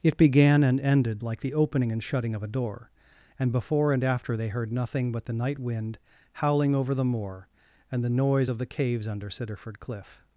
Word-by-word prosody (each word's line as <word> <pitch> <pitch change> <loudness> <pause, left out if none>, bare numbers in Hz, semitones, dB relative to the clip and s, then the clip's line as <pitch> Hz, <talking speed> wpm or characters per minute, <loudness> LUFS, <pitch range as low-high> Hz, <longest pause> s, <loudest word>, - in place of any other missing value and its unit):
It 160 -2 +3
began 145 -1 +7
and 130 -1 +3
ended 135 -6 +2
like 115 -1 -5
the 135 +1 -4
opening 145 -6 +1
and 115 0 -3
shutting 115 0 -3
of 105 - -6
a 110 - -6
door, 115 -2 -5 0.5
and 130 -3 0
before 150 +4 +1
and 130 -1 +1
after 125 -2 -1
they 110 0 -3
heard 115 +1 -5
nothing 125 0 -2
but 115 -1 -6
the 120 - -6
night 125 +5 -2
wind 110 -4 -5 0.4
howling 145 -1 +2
over 135 0 0
the 135 -1 -1
moor 100 -7 -4 0.4
and 125 -1 -2
the 120 - -1
noise 135 +1 +2
of 125 -3 -3
the 125 - -4
caves 120 -7 -3
under 105 -1 -7
Sidderford 110 +1 -9
cliff. 105 -6 -12
125 Hz, 210 wpm, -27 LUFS, 115-135 Hz, 0.5 s, began